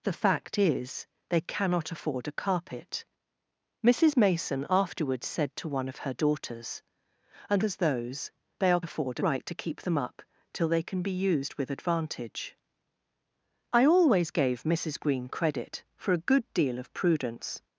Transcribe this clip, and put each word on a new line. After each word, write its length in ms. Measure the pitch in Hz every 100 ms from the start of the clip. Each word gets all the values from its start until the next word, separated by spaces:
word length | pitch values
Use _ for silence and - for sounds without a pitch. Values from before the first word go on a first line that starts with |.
"The 100 | 208
fact 440 | - 202 156 - -
is 480 | 196 123 127 - - _ _
they 120 | 170
cannot 500 | - - 190 175 151
afford 360 | 165 156 131 147
a 40 |
carpet," 720 | - - 180 - 123 - - - _ _ _ _ _ _ _
Missus 340 | 226 247 320 269
Mason 480 | 202 170 - 135 139
afterwards 600 | 185 185 - 143 131 -
said 280 | - 143 -
to 100 | 156
one 200 | 139 131
of 120 | -
her 140 | 139
daughters, 680 | 120 151 147 - 117 113 - _ _ _ _ _ - -
"and 100 | 202
as 140 | 208 -
those 560 | 165 127 120 139 - _ _ _
they 140 | 185
are 80 | 175
afford 360 | 175 - 127 123
right 240 | 165 139 -
to 160 | 170
keep 180 | 170 -
them 180 | 180 160
up 240 | 127 - - _ _
till 160 | - 165
they 160 | 165
can 180 | 165 185
be 100 | 180
used 420 | 185 190 156 135
with 160 | - 131
advantage. 880 | 135 - 170 156 - 120 - - _ _ _ _ _ _ _ _ _ _ _ _
I 120 | 233
always 460 | 277 359 330 190 170
gave 340 | - 131 123
Missus 340 | 151 - 156 -
Green 300 | 151 135 123
credit 540 | - 147 135 - - _ _
for 160 | -
a 120 | 175
good 200 | - 269 -
deal 240 | - 139 123
of 140 | 123
prudence." 680 | - 180 160 123 117 - - _